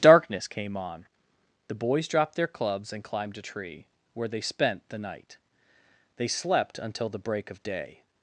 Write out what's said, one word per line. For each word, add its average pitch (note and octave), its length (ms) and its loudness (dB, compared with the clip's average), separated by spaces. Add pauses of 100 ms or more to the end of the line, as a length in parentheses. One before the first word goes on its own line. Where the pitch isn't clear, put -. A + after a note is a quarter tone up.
Darkness D3+ 460 8
came G#2 280 -8
on. F2 300 -10 (600)
The - 80 -6
boys B2+ 320 0
dropped D#3 280 0
their E3+ 120 0
clubs G#2 440 -4
and G#2+ 120 -10
climbed G#2 340 -6
a G#2 60 -12
tree, F2+ 420 -10 (300)
where A#2 160 -6
they A2 100 -4
spent G#2+ 480 -2
the A2 120 -10
night. G2 380 -12 (800)
They A#2+ 120 -4
slept E3+ 520 -2
until A2+ 300 -6
the G#2 100 -8
break G#2 320 -4
of G2+ 120 -14
day. E2 400 -8 (200)